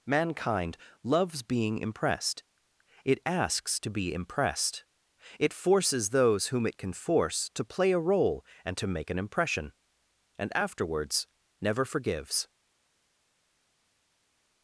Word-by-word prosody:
Mankind 120 Hz, -, 0 dB, 0.3 s
loves 155 Hz, -, +1 dB
being 115 Hz, -2 st, 0 dB
impressed. 110 Hz, 0 st, -1 dB, 0.6 s
It 135 Hz, 0 st, +3 dB
asks 170 Hz, +1 st, +1 dB
to 115 Hz, -, -4 dB
be 100 Hz, -5 st, -3 dB
impressed. 90 Hz, 0 st, 0 dB, 0.6 s
It 150 Hz, +1 st, +3 dB
forces 170 Hz, -, +4 dB
those 115 Hz, -6 st, +5 dB
whom 125 Hz, -3 st, 0 dB
it -, -, -2 dB
can 95 Hz, -3 st, -7 dB
force -, -, +1 dB
to -, -, -3 dB
play 185 Hz, +1 st, +2 dB
a 180 Hz, -, +3 dB
role 185 Hz, +4 st, +2 dB, 0.2 s
and 90 Hz, +1 st, -4 dB
to 105 Hz, -, -2 dB
make 90 Hz, -3 st, -4 dB
an 90 Hz, -, -2 dB
impression. 100 Hz, -, -1 dB, 0.7 s
And -, -, -4 dB
afterwards, 75 Hz, -3 st, 0 dB, 0.3 s
never 110 Hz, +7 st, +1 dB
forgives. -, -, -1 dB
115 Hz, 120 wpm, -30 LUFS, 95-155 Hz, 0.7 s, those